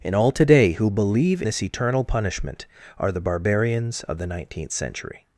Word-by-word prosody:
And 95 - -3
all 110 +6 +4
today 150 - +6
who 110 +6 0
believe 110 - +1
this 110 -2 -2
eternal 125 +6 -1
punishment 110 -6 -5 0.3
are 95 - -1
the 90 -1 -6
barbarians 105 +7 -1
of 80 - -7
the 90 - -6
nineteenth 85 -2 -10
century. - - -7
110 Hz, 165 wpm, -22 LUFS, 90-120 Hz, 0.3 s, today